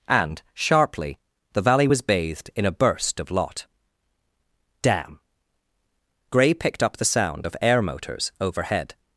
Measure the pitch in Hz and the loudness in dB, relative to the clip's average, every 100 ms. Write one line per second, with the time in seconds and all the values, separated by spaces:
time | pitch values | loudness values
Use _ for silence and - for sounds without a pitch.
0 | - 123 78 85 _ - - 156 143 - | 2 0 0 -8 _ -8 2 2 2 -2
1 | 73 67 _ _ _ 104 101 131 143 135 | -8 -10 _ _ _ 0 2 4 4 2
2 | - 95 80 78 - - 101 82 123 - | 2 0 0 -8 -10 -2 -2 2 0 2
3 | - - 76 92 82 - - _ _ _ | -6 -6 -4 -4 -4 -8 -16 _ _ _
4 | _ _ _ _ _ _ _ _ 127 92 | _ _ _ _ _ _ _ _ 0 0
5 | 71 76 _ _ _ _ _ _ _ _ | -4 -18 _ _ _ _ _ _ _ _
6 | _ _ _ 127 139 165 - - 113 - | _ _ _ 2 4 2 -4 -2 -2 0
7 | 135 120 92 78 85 - 117 123 95 67 | -2 0 -2 -4 -8 -2 2 2 0 -6
8 | - 62 - _ 95 87 85 101 78 - | -10 -8 -8 _ -4 -4 -4 -4 -4 -16
9 | _ | _